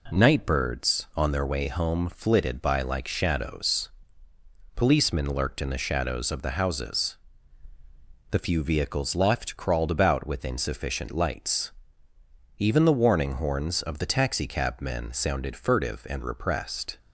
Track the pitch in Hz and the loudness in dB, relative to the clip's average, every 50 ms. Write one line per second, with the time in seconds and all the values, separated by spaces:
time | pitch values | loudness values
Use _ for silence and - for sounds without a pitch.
0 | _ - 78 87 110 135 156 - - - 80 69 64 62 58 58 - - - - | _ 0 4 6 8 8 6 4 2 2 2 2 2 0 -2 -2 -2 -2 -2 -2
1 | - - - 78 76 76 71 69 69 67 69 69 69 69 67 85 82 80 82 85 | -6 -6 -2 0 0 2 2 0 0 0 0 -2 -2 -2 -2 0 0 0 2 0
2 | 87 87 - - - 113 113 101 73 65 62 64 - 73 69 69 65 64 65 65 | 0 -2 -4 -4 2 4 4 4 4 2 -4 0 0 0 0 2 0 -2 -4 -4
3 | - - - - 95 85 78 67 - - - 50 - - - - - - - - | -4 -6 -4 0 0 0 0 0 -2 -6 -8 -6 -4 -2 -2 -2 -6 -10 -14 -20
4 | - _ - - - - - - - - - - - - - - 117 127 151 151 | -20 _ -20 -20 -20 -20 -20 -20 -20 -20 -20 -20 -20 -10 -2 2 4 6 6 6
5 | - - - 78 69 69 69 69 67 67 - - 71 67 67 65 - - 73 67 | 4 2 0 0 0 0 0 0 -2 -2 -2 -4 -4 -4 -4 -4 -2 -2 -2 -2
6 | 65 64 64 60 62 - 78 65 73 69 64 - 95 92 80 64 60 - - - | 0 -2 -4 -4 -4 -4 -6 -4 -4 -4 -2 0 0 0 0 -4 -6 -6 -4 -4
7 | - - - - - - - - _ - - - - - - - - - - - | -4 -4 -8 -12 -20 -20 -20 -20 _ -20 -20 -18 -18 -18 -16 -18 -20 -20 -20 -20
8 | - - - - _ - - 98 - - 85 80 73 76 80 76 71 - - 73 | -20 -20 -20 -20 _ -2 -2 -2 2 2 0 0 2 2 2 2 2 0 -2 -4
9 | 69 - - 87 92 101 120 - - - - - - - 87 82 82 78 85 78 | -2 -2 0 2 4 4 4 2 -2 -12 -12 -6 0 2 2 2 2 0 2 4
10 | 95 90 76 64 - 73 71 69 - 67 62 67 - - 67 - - 65 - - | 4 4 4 2 0 -4 -6 -4 -4 -6 -4 -4 -4 -4 -4 -4 -4 -6 -4 -6
11 | 64 57 62 78 85 78 - - _ - - - - - - - - - _ _ | -6 -4 0 0 0 0 -2 -6 _ -4 -4 -4 -4 -6 -12 -20 -20 -20 _ _
12 | - _ _ - - _ - - - - - - 104 107 110 151 160 165 147 123 | -20 _ _ -20 -20 _ -20 -20 -20 -20 -6 0 0 4 4 6 6 6 6 6
13 | 117 120 101 82 71 69 65 64 78 73 69 69 73 82 - - - - 76 71 | 6 4 6 4 2 -2 -2 -2 -2 -2 -2 -2 -2 -2 -4 -4 -4 -6 -6 -6
14 | - - - 127 135 127 - - 69 64 - - 67 62 - - - 67 62 58 | -4 -2 0 0 0 0 -2 -4 -6 -4 -2 -2 -2 -2 -4 -4 -6 -6 -4 -4
15 | 58 58 - - - 76 69 - - - - - - - 127 107 - - 53 - | -6 -6 -6 -4 -2 -2 -2 -2 -4 -6 -8 -4 0 0 0 0 0 -4 -6 -8
16 | - - 69 67 - 62 60 - - 92 73 - - - - - - - - _ | -8 -8 -8 -6 -4 -6 -8 -4 -4 -4 -4 -4 -4 -8 -10 -8 -8 -10 -12 _
17 | _ _ | _ _